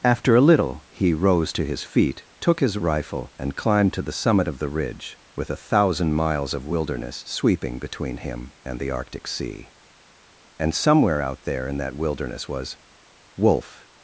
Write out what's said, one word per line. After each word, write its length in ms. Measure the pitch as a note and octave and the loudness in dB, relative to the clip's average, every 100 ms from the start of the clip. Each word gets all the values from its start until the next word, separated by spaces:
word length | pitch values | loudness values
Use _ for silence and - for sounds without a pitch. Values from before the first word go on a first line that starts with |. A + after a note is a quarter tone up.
After 320 | B2 A#2+ - | 4 2 6
a 60 | A#2 | 6
little 420 | D3 D3 C#2+ C#2 - | 8 6 4 -4 -14
he 240 | - F#2 | 0 2
rose 400 | D#2 F#2+ F2 D#2+ | 4 4 4 2
to 120 | - | -2
his 180 | D2 C#2 | -4 -4
feet, 420 | - B2+ D#2 - - - | -2 2 2 -2 -16 -2
took 200 | - E3+ | 0 2
his 180 | B2 G2 | 0 0
rifle, 540 | E2+ D#2 D2 C2+ A#1+ - | 0 0 -2 -8 -8 -6
and 180 | C#2 | -6
climbed 380 | - A#2 G#2 G2+ | -2 0 4 2
to 80 | - | 0
the 100 | D2 | -6
summit 360 | - - G2+ E2 | -2 2 2 0
of 100 | C2+ | -2
the 120 | D2 | -4
ridge, 500 | D2+ C2 A1 - - _ | -2 -4 -6 -14 -18 _
with 160 | - C#2 | -8 -6
a 60 | C#2 | -8
thousand 580 | - A2 G2+ E2 E2 | 0 2 2 2 0
miles 400 | D#2 D#2+ D2+ C#2 | 2 0 0 -2
of 100 | C#2 | -6
wilderness 580 | C#2 E2 D2 B1+ A#1+ - - | -4 -2 -2 -4 -8 -12 -12
sweeping 500 | - B2 F2+ B1+ B1 | -2 0 0 -2 -8
between 400 | - - C2+ A#1+ | -10 -8 -8 -6
him 360 | D2+ A#1+ B1+ - | -8 -10 -12 -14
and 140 | C2 B1+ | -10 -6
the 100 | C2+ | -4
Arctic 380 | B1+ C2 - - | -6 -8 -12 -10
sea. 460 | - B1+ G#1 - _ _ _ _ _ _ _ _ - | -8 -8 -8 -16 _ _ _ _ _ _ _ _ -4
And 160 | D#2 | -2
somewhere 480 | - D#3 D#3 G#2+ D2+ | 0 4 6 4 2
out 220 | C2+ C2+ | -2 -4
there 240 | - C2+ C2 | -4 -4 -4
in 80 | C#2 | -4
that 200 | C2+ C2+ | -6 -4
wilderness 500 | D#2 C#2 C2+ A1 - | -4 -2 -6 -8 -8
was 300 | C2+ C2 - _ _ _ _ _ - | -8 -8 -12 _ _ _ _ _ 2
Wolf! 540 | G#2+ C#2 - - - _ | 4 4 -2 -20 -20 _